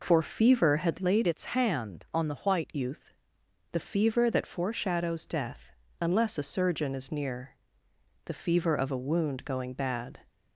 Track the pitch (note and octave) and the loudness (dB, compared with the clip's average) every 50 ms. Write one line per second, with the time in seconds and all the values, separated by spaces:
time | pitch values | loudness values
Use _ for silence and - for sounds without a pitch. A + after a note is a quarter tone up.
0 | - - F3 D#3+ D#3+ - - - G#3+ B3 C4 A3+ - D3+ D3 D#3 E3 F3+ D#3 - | 4 4 4 4 4 -2 0 4 6 6 6 6 6 4 4 4 2 -2 -2 0
1 | F#3+ F3+ G3 A3 A#3 F3+ D#3+ - - - - C4 B3+ A3+ E3+ C3 A2 G#2 F2+ - | 0 2 2 2 2 0 -2 -2 -6 -4 -2 0 0 2 0 -2 -2 -6 -8 -12
2 | - _ - D#3+ D#3+ D3+ D3 - - G3 F#3+ F3+ D3+ - - C#3+ B2+ B2 D3 - | -12 _ -2 0 0 0 -2 -2 0 0 0 0 -2 -4 -4 -4 -2 -2 -4 -8
3 | - - _ _ _ _ _ _ _ _ _ _ _ _ - - - - - G3 | -14 -20 _ _ _ _ _ _ _ _ _ _ _ _ -4 -4 -4 -2 0 2
4 | G#3+ A3+ G#3+ A#3+ A#3+ A#3 - D3 - - - - F3 G#3 A#3+ - - G3 F3 E3+ | 2 2 4 2 2 2 2 0 -2 -2 -4 -2 -2 -2 -2 -2 -2 0 0 0
5 | E3+ E3+ E3+ D#3+ - _ - D3+ B2 A#2 C#3 - - - - _ _ _ _ _ | 0 -2 -2 -4 -4 _ -2 -4 -2 -4 -8 -12 -18 -20 -20 _ _ _ _ _
6 | E3+ E3+ F3 G#3+ A#3 G#3+ - - C#3 - - F#3+ F#3 F3+ E3 - D3+ C3+ C3+ C3+ | 0 0 2 2 2 0 -2 -4 -2 -2 0 0 0 0 0 0 -2 -2 -2 -6
7 | B2+ - D#3 D3 C#3+ C3+ B2 B2 B2+ - _ _ _ _ _ _ _ _ _ _ | -6 -4 -4 -4 -2 -4 -4 -6 -10 -14 _ _ _ _ _ _ _ _ _ _
8 | _ _ _ _ _ - D3 - - F3 E3+ F3 E3+ E3+ D#3 - C3+ C3+ C#3 B2 | _ _ _ _ _ -10 -10 -4 0 2 2 4 4 2 2 2 0 0 -2 -4
9 | B2+ C#3 D#3+ F3 E3 D3 C3+ B2+ - - C3 C3 B2+ B2+ B2+ C3+ C#3 C3 B2 A#2+ | 0 0 0 2 2 0 -2 -4 -4 -4 -4 -4 -4 -6 -4 -4 -2 -2 -2 -4
10 | A#2+ C3 C3+ - - _ _ _ _ _ _ | -6 -8 -14 -18 -20 _ _ _ _ _ _